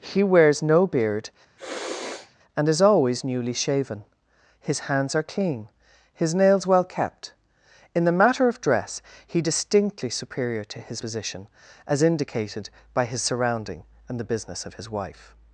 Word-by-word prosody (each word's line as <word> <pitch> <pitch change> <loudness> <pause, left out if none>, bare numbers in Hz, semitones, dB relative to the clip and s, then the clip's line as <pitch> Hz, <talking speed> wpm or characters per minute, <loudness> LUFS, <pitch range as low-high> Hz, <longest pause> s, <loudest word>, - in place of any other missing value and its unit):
He 195 - 0
wears 165 -7 +6
no 160 +4 +5
beard, 110 - -1 1.3
and 150 0 +1
is 160 +3 +3
always 140 -12 +5
newly 125 -2 -3
shaven. 125 -6 -2 0.5
His 150 - -3
hands 135 0 -1
are 155 - +2
clean, 150 - -4 0.4
his 165 0 -1
nails 195 0 +5
well 185 -1 +6
kept. 185 - -6 0.6
In 170 0 +2
the 170 - +4
matter 245 +7 +5
of 235 - -4
dress - - 0 0.3
he 170 - -1
distinctly 195 - +1
superior 120 -2 -4
to - - -12
his 120 -3 -10
position, 110 -4 -7 0.4
as 145 0 0
indicated 120 -10 -1 0.2
by 130 - +1
his 120 -1 -5
surrounding 115 -8 -2 0.2
and 120 - -7
the - - -6
business 110 0 -6
of - - -13
his 100 +6 -14
wife. 100 -5 -9
140 Hz, 150 wpm, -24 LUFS, 115-170 Hz, 1.3 s, wears